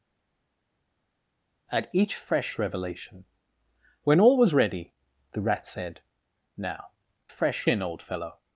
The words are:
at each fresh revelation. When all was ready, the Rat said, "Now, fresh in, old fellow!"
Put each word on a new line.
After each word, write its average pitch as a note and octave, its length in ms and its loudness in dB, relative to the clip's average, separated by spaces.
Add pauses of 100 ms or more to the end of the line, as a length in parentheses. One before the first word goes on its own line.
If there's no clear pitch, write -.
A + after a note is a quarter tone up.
(1700)
at - 220 -4
each G3+ 240 0
fresh - 420 -4
revelation. F#2 680 -6 (800)
When D3+ 160 6
all B3+ 180 8
was G#3+ 160 4
ready, G#2 400 0 (400)
the G#2+ 80 -4
Rat G2+ 240 -2
said, F2+ 340 -8 (560)
"Now, F#2 320 -8 (380)
fresh - 420 -4
in, A2+ 140 0
old E2+ 200 -6
fellow!" E2+ 360 -8 (180)